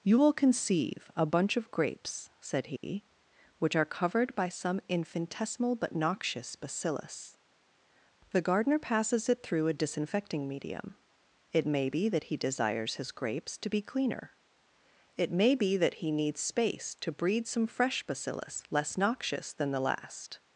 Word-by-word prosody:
"You 210 +3 +8
will 295 +4 +8
conceive 250 - +3
a 160 - +4
bunch 175 +8 +3
of 230 -1 -2
grapes," - - -2
said - - -3
he, 200 - -7 0.5
"which 160 0 +1
are 155 -1 +5
covered 230 - +1
by 190 -6 0
some 180 +1 -2
infinitesimal 180 +8 -1
but 235 - -3
noxious 160 +3 -1
bacillus. - - -6 0.9
The 185 - +4
gardener 215 - +3
passes 220 -3 +1
it 245 0 +2
through 160 -3 +1
a 160 - +3
disinfecting 155 +2 -2
medium. 140 0 -8 0.6
It 160 - +3
may 140 -3 +1
be 155 +10 +1
that 160 -7 0
he 155 - -3
desires 115 -5 0
his - - -6
grapes - - -4
to 215 - -5
be 210 0 +1
cleaner. 265 +3 -3 0.8
It - - 0
may 210 +10 +6
be 195 -6 +3
that 175 - +3
he 160 - -3
needs 150 -1 0
space 230 -3 0
to 165 - -2
breed 195 +9 0
some 230 -1 +1
fresh 250 +3 +1
bacillus - - -5
less 150 +4 0
noxious 210 +6 0
than 145 -2 -1
the 135 -1 0
last. 135 - -3
185 Hz, 160 wpm, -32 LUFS, 155-225 Hz, 0.9 s, You